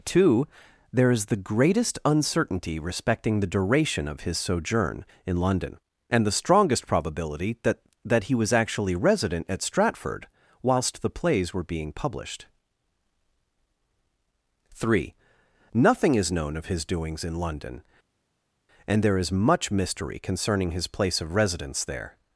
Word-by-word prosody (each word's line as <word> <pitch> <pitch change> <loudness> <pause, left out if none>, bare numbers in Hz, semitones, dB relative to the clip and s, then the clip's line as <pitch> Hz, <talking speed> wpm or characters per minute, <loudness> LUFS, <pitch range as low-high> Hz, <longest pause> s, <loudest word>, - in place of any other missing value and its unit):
Two, 175 -5 +5 0.5
There 125 +1 +5
is 110 -5 +1
the 95 -2 -3
greatest 170 - +3
uncertainty 145 - +1
respecting 105 +6 -1
the 100 - -3
duration 100 - +2
of 75 -2 -11
his 85 -1 -3
sojourn 90 +1 -1 0.2
in 90 -1 -2
London 90 -1 -1 0.3
and 115 -3 +3
the 105 - +1
strongest - - +4
probability 80 +7 -3
that - - +1 0.2
that 115 -2 +2
he 130 - +1
was 110 -3 +1
actually 110 -5 +1
resident 135 - +1
at 95 -1 -5
Stratford - - -1 0.3
whilst 125 -2 +1
the - - -1
plays 90 -3 -1
were 90 - -4
being 80 -2 -7
published. - - -7 2.3
Three, - - 0 0.6
Nothing - - +5
is 95 -4 +1
known 80 -3 -3
of 80 - -9
his 85 -3 -3
doings 80 -1 -5
in 85 -2 -6
London, 75 -7 -7 1.0
and 105 +1 +2
there 105 -3 +3
is 90 -1 -1
much 110 - +3
mystery 95 -3 -3
concerning 95 -1 -1
his 90 0 -3
place 95 -1 0
of 85 -1 -8
residence 85 -9 0
there. - - -9
95 Hz, 140 wpm, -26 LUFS, 85-115 Hz, 2.3 s, Two